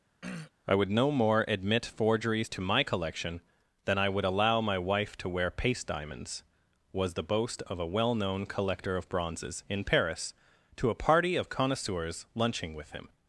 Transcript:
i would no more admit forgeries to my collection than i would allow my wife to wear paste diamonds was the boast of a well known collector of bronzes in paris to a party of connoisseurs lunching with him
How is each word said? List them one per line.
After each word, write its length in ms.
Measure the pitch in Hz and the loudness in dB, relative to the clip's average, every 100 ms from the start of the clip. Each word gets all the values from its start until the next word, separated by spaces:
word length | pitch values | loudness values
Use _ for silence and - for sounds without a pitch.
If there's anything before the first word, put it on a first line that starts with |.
| _ _ 185 175 156 _ - | _ _ -10 -10 -12 _ 0
i 80 | |
would 160 | 98 98 | 2 4
no 200 | 107 139 | 4 4
more 340 | 147 110 110 - | 4 4 4 2
admit 380 | 101 95 113 | -2 2 0
forgeries 640 | - - 110 110 113 110 113 | 0 0 2 4 2 0 -2
to 120 | - | -4
my 200 | 92 113 | 0 0
collection 600 | 139 98 82 - 85 85 _ _ _ _ | 2 0 -2 -4 -6 -8 _ _ _ _
than 140 | - 98 | 0 2
i 100 | 98 | 2
would 160 | 98 | 2
allow 380 | 95 95 107 113 | 2 4 4 4
my 160 | 110 95 | 2 0
wife 360 | 90 101 104 - | 2 0 0 -6
to 100 | 95 | -4
wear 220 | 90 90 | 0 0
paste 360 | - 127 123 - | 0 -2 -2 -4
diamonds 560 | 80 76 65 - - _ _ _ _ _ | -6 -6 -10 -10 -12 _ _ _ _ _
was 220 | 92 95 | -2 0
the 160 | 90 80 | 0 0
boast 320 | 107 120 - | 0 0 -6
of 160 | - 87 | -8 -4
a 80 | 85 | -2
well 280 | 101 117 | 2 2
known 320 | 113 98 95 98 | 2 0 -2 -4
collector 500 | - 98 90 98 92 | -2 0 -2 -2 -4
of 140 | - | -2
bronzes 520 | 92 85 82 71 - - | -2 -2 -4 -8 -10 -6
in 160 | 101 | -4
paris 480 | - 156 87 80 - _ _ _ _ - | 2 2 2 -4 -10 _ _ _ _ -2
to 120 | 120 | -2
a 60 | |
party 420 | 101 - 165 175 160 | 2 4 4 4 0
of 140 | 101 | -2
connoisseurs 760 | - 131 135 - 90 82 80 - | 0 0 0 -2 -4 -4 -8 -10
lunching 380 | 113 117 - 82 | 0 0 0 -8
with 200 | 78 78 | -10 -10
him 180 | - - _ | -14 -14 _